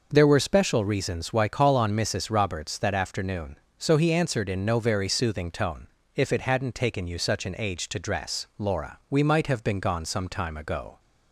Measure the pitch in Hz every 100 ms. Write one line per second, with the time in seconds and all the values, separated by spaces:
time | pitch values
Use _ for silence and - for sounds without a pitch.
0 | _ 143 147 143 - 196 190 127 101 101
1 | - 85 - 113 107 - 143 131 110 107
2 | 107 95 - 107 95 82 76 - 107 98
3 | 92 - 95 92 73 69 _ _ - 151
4 | 165 165 175 127 98 92 101 117 110 104
5 | 95 - 117 95 87 - 98 71 - _
6 | _ - 135 117 - 131 131 - 120 104
7 | 87 85 - 104 101 87 107 87 - 104
8 | 85 85 - - - - 104 87 73 -
9 | _ 139 147 156 151 123 123 98 98 87
10 | 80 101 92 - 85 80 76 80 55 -
11 | _ _ _